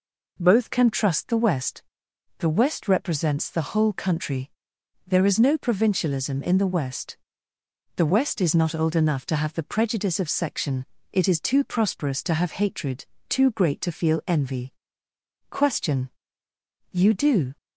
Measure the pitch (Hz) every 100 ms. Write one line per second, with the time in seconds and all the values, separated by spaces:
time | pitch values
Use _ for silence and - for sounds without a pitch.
0 | _ _ _ _ 175 220 - - 240 -
1 | 202 160 - 226 226 131 - - _ _
2 | _ _ _ _ 165 160 277 - - 185
3 | - 151 156 143 - - 147 214 220 -
4 | 190 160 - 131 135 _ _ _ _ _
5 | - 180 196 196 254 311 - 196 220 196
6 | 151 139 135 135 170 185 190 175 131 -
7 | - - _ _ _ _ _ _ _ -
8 | 156 196 294 - 175 165 160 156 160 165
9 | 156 135 - 151 151 - - - 226 220
10 | 202 165 160 - 156 - - 131 131 -
11 | _ 196 185 170 - 277 269 - 214 -
12 | 143 135 - 156 175 - 202 - 139 131
13 | - - _ - 269 - 170 - - -
14 | 160 160 - 165 131 127 123 _ _ _
15 | _ _ _ _ _ - 285 - - 135
16 | 131 _ _ _ _ _ _ _ _ 180
17 | 196 202 294 233 131 - _